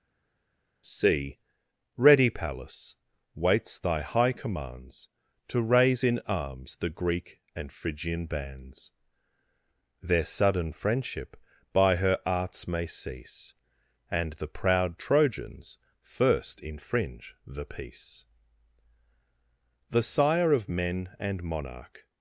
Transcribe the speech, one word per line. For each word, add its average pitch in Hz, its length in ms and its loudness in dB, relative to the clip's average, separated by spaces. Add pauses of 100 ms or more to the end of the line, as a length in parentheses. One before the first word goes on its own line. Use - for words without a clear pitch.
(880)
See 73 520 0 (580)
ready 131 320 8
Pallas - 680 -8 (380)
waits 92 440 0
thy 80 240 0
high 123 300 2
commands 65 760 -8 (400)
To 120 140 0
raise 123 420 4
in 120 220 2
arms 69 500 -4
the 87 140 -2
Greek 87 500 -2 (160)
and 76 160 -8
Phrygian 85 540 -4
bands; 67 640 -8 (1120)
Their 85 240 2
sudden 92 460 2
friendship 107 680 -4 (320)
by 95 240 6
her 92 300 2
arts 92 420 -2
may 85 160 -2
cease, - 720 -10 (560)
And 82 240 -2
the 80 120 -6
proud 92 540 0
Trojans 135 800 0 (220)
first - 600 0
infringe 76 760 -6 (100)
the 71 180 -8
peace." - 600 -12 (1700)
The 120 120 2
sire 156 500 2
of 123 160 2
men 90 420 -2 (100)
and 98 240 -4
monarch 69 640 -8 (120)